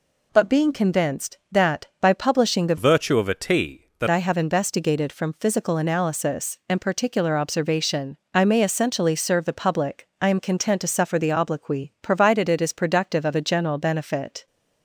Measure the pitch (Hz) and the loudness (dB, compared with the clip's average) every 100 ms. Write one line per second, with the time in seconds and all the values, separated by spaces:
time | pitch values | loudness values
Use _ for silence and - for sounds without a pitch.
0 | _ _ _ 214 208 277 302 277 196 180 | _ _ _ 2 4 2 2 2 0 2
1 | 160 135 - - _ 196 180 147 - _ | -2 -4 -10 -14 _ 2 2 0 -10 _
2 | 190 185 262 262 233 190 170 165 123 160 | 2 2 2 2 2 0 0 2 4 4
3 | - 127 98 92 - 175 80 65 _ _ | 4 0 0 -4 0 0 -2 -8 _ _
4 | 120 170 180 175 160 180 202 180 165 151 | 0 0 0 -2 0 -2 -2 -2 -2 -2
5 | 147 - 156 - 220 214 202 165 160 170 | -4 -4 -8 -2 -2 -2 -2 -2 0 0
6 | 175 151 151 135 - - - 185 196 185 | -2 -2 -4 -4 -8 -10 -6 -4 -2 -4
7 | 247 - 170 156 147 170 156 160 - 147 | -4 -2 0 0 -2 -2 -2 -2 -2 -4
8 | 139 143 _ 185 196 226 202 - 240 - | -6 -14 _ 2 4 4 0 0 -2 0
9 | 170 160 - 175 165 - 190 170 143 - | 0 0 0 0 0 -2 -2 0 -4 -6
10 | _ _ 190 190 - 185 - 196 170 - | _ _ 0 0 0 -2 0 -2 -2 -2
11 | 180 170 160 156 165 151 - 139 143 _ | 0 0 0 0 -2 -4 -4 -6 -6 _
12 | - 185 208 220 175 165 160 - 170 175 | -4 2 4 4 2 0 0 -2 0 0
13 | 190 160 156 156 156 175 165 147 160 160 | 0 -2 0 -2 0 -2 0 -2 -2 -2
14 | - 147 - - _ _ _ _ | -4 -6 -6 -14 _ _ _ _